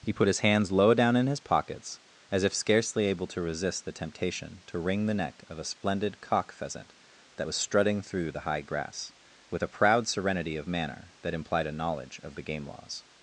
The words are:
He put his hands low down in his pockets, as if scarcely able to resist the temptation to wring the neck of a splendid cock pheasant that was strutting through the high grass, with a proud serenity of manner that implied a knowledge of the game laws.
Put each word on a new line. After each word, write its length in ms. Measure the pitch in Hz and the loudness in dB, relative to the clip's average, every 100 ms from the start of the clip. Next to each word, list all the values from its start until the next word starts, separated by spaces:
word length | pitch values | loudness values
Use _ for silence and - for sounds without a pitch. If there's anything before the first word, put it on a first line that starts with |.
He 100 | - | -4
put 140 | - 101 | 2 2
his 120 | 95 | 4
hands 320 | 107 104 95 | 4 4 4
low 240 | 95 104 | 6 6
down 200 | 120 120 | 6 6
in 120 | 123 127 | 4 2
his 120 | 143 | -2
pockets, 600 | - 80 - - - - _ - - | 2 0 0 -12 -12 -16 _ -20 -2
as 120 | 98 | 2
if 120 | 95 | 2
scarcely 500 | - - 107 107 117 | 0 4 4 4 0
able 220 | 101 90 92 | 0 0 -4
to 140 | - | -4
resist 440 | 85 80 92 - | -4 -2 -2 -4
the 60 | - | -10
temptation 720 | - 80 - 90 - 80 92 | -8 -10 -4 -4 -4 -10 -16
to 140 | - 87 | -8 -4
wring 260 | 85 98 | -2 0
the 80 | 107 | 0
neck 300 | 104 78 - - | 0 -4 -8 -14
of 120 | 80 | -10
a 40 | |
splendid 580 | - - 101 98 104 - | -10 -4 -2 0 -2 -4
cock 300 | - 104 - | -2 0 0
pheasant 420 | - 73 - - - - - - | -10 -10 -10 -16 -20 -20 -20 -18
that 120 | - | -8
was 100 | 80 | -4
strutting 460 | - - 104 101 104 | -4 2 4 4 0
through 300 | - 95 82 | -2 -4 -4
the 160 | 76 78 | -4 -4
high 140 | 76 | -4
grass, 520 | 73 73 - - - - - - - | -4 -6 -6 -10 -14 -16 -20 -20 -8
with 140 | 87 | -4
a 40 | 85 | -4
proud 400 | - 104 117 110 | 4 6 6 2
serenity 480 | - 95 92 80 | -2 0 0 -2
of 120 | 78 76 | -4 -2
manner 460 | 85 76 - - - | -2 -2 -8 -18 -8
that 120 | 87 | -6
implied 340 | 82 76 85 78 | -6 -2 -2 -2
a 40 | |
knowledge 480 | 76 82 76 65 - | -2 -4 -4 -8 -14
of 120 | 73 | -12
the 80 | 71 | -12
game 220 | 73 78 | -8 -6
laws. 380 | 71 - - - - _ | -8 -14 -14 -14 -16 _